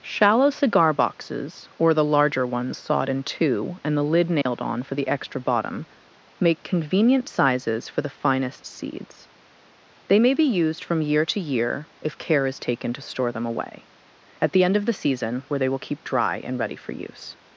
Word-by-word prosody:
Shallow 225 +7 +5
cigar 225 - +3
boxes, - - -4
or 165 0 +5
the 155 -1 +3
larger 145 -3 +3
ones 125 +1 -3
sawed 135 - -1
in 135 0 -1
two 160 +5 -1
and 150 +1 0
the 145 - +1
lid 170 +3 +2
nailed 135 -7 0
on 120 - -3
for 135 +1 -7
the 140 -1 -2
extra 135 -1 -3
bottom, 125 -3 -2 0.5
make 170 -2 +2
convenient 205 - +2
sizes 125 -4 +1
for - - -3
the 145 - -5
finest 130 -1 -2
seeds. - - -12 0.8
They 200 - +6
may 245 +4 +6
be 315 +3 +3
used 170 - 0
from 165 -2 0
year 150 0 +2
to 205 - -1
year 140 -1 -2
if 155 - -5
care 145 -5 +1
is 130 - -6
taken 120 0 -3
to 140 - -10
store 125 -2 -3
them 115 0 -4
away, 115 0 -7 0.5
at - - +1
the 185 -1 +6
end 185 +3 +3
of 205 - -2
the 235 +1 +1
season, 130 - -2
where 145 -2 -1
they 130 -1 +1
will 135 0 -2
keep - - -7
dry - - 0
and - - -5
ready - - -3
for - - -10
use. - - -12
150 Hz, 195 wpm, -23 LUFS, 130-175 Hz, 0.8 s, They